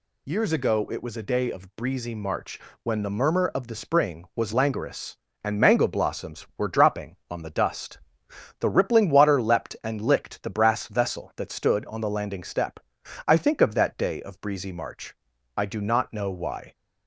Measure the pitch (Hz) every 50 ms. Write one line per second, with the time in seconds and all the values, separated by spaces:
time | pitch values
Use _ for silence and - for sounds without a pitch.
0 | _ _ _ _ _ 139 156 208 226 170 160 139 120 120 110 107 104 - 120 -
1 | - 120 104 113 104 101 123 127 127 123 - 92 92 92 _ - 117 131 135 127
2 | 113 120 113 107 101 98 92 71 - - - - - - - _ _ 117 110 107
3 | 104 101 101 107 127 151 170 185 180 - - - 123 113 113 - - _ 165 170
4 | 131 92 80 82 82 - _ - 117 101 110 123 139 147 120 98 78 73 - -
5 | - - - _ _ _ _ _ - 104 104 104 117 165 233 202 131 98 87 101
6 | 90 76 - - - 82 80 - - - _ - 104 98 - 135 147 156 - 92
7 | 78 71 - _ _ _ 87 85 80 80 - - 107 92 - - - - - -
8 | - _ _ _ _ _ - - - - _ _ - 107 95 156 196 - 240 226
9 | 214 165 139 139 147 147 147 131 113 110 117 - - - - - - 113 113 104
10 | 104 120 143 - - - - - - 113 95 107 110 110 110 - - - 104 123
11 | 120 - - - - - _ - 101 - - - - 135 107 107 - - 110 113
12 | 110 104 104 104 104 104 98 90 87 - - 127 117 - _ - _ _ _ _
13 | _ - - - - - 160 165 - 285 311 - 156 113 107 113 101 - - -
14 | 113 90 82 73 - - 87 _ - 104 98 92 95 98 90 85 78 64 - -
15 | - - - _ _ _ _ _ _ _ _ - 104 101 107 107 101 104 117 123
16 | 127 - - 104 101 98 92 87 85 76 58 50 - - _ _ _ _ _ _
17 | _